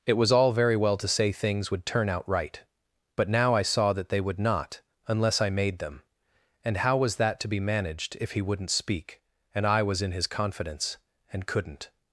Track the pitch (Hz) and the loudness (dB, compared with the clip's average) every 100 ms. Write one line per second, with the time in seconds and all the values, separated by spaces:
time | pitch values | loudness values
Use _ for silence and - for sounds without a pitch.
0 | - 113 113 123 131 117 120 110 104 101 | 2 4 6 6 6 4 4 4 4 2
1 | 98 - 104 98 107 101 98 95 - 120 | 0 2 2 2 0 0 -2 -4 -2 0
2 | 104 90 - 92 76 - _ _ _ _ | 0 -2 -2 -2 -2 -12 _ _ _ _
3 | _ - 87 113 123 113 92 - 101 98 | _ -2 0 2 4 2 2 2 2 0
4 | 90 101 98 92 110 95 - - _ _ | -2 -2 -2 0 0 0 -4 -14 _ _
5 | - 110 110 - 104 95 101 90 78 73 | -4 0 0 2 0 0 -2 -2 -10 -12
6 | _ _ _ _ _ _ 120 104 127 131 | _ _ _ _ _ _ -4 -2 0 2
7 | 131 - 110 - 107 101 98 107 92 80 | 0 0 0 0 -4 -2 0 -2 -4 -6
8 | - - 110 107 98 98 92 - - 90 | -10 -8 -6 -4 -2 -4 -2 -4 -2 -6
9 | - - _ _ _ 104 104 107 101 95 | -6 -20 _ _ _ -2 2 2 2 -2
10 | 98 90 85 - 104 - 82 76 - - | -2 -4 -4 -2 -4 -4 -8 -6 -8 -10
11 | _ _ _ 95 - 110 85 71 - _ | _ _ _ -10 -4 -4 -4 -14 -16 _
12 | _ | _